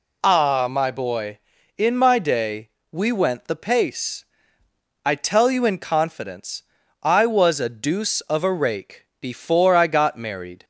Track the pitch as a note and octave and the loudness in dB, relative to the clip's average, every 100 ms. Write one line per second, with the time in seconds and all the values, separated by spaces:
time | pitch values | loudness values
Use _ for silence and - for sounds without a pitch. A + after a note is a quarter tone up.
0 | _ _ G3 F3 C#3+ C3+ B2+ C3+ C3 C3 | _ _ 4 4 4 2 0 0 -2 -2
1 | B2 A#2 G#2 G#2 _ _ _ - A3 B3 | -4 -4 -6 -10 _ _ _ -2 0 4
2 | B3+ B3 D3+ A#2+ A2 G#2+ A2 _ _ D#3+ | 4 4 0 0 -2 -6 -12 _ _ -4
3 | A3 A3 D3+ B2 - D#3+ - B3 E3 - | -4 0 0 -2 -6 -8 0 0 0 -4
4 | - - _ _ _ _ _ _ _ _ | -10 -10 _ _ _ _ _ _ _ _
5 | C#3+ D3 - G#3 B3 B3+ A#3+ F#3 - D#3 | -4 -2 0 2 2 2 -2 -2 -2 0
6 | E3 - G#2 F#2 - - _ _ _ _ | 0 -4 -12 -12 -14 -16 _ _ _ _
7 | D3+ F#3 A#3 G#3+ F3 C#3+ A#2+ A2+ C3+ F#3+ | 0 2 2 4 2 2 -6 -4 -4 -2
8 | G#3+ - - D#3 F#3 F3+ C3 G#2 - - | -4 -6 -4 -2 -2 -2 -2 -4 -10 -20
9 | _ _ B2+ A#2+ - E3+ F#3 F3 E3+ D3+ | _ _ -12 -12 -2 2 4 4 4 2
10 | D3+ - A2+ F#2+ F2+ F2+ | 0 -2 -10 -8 -10 -14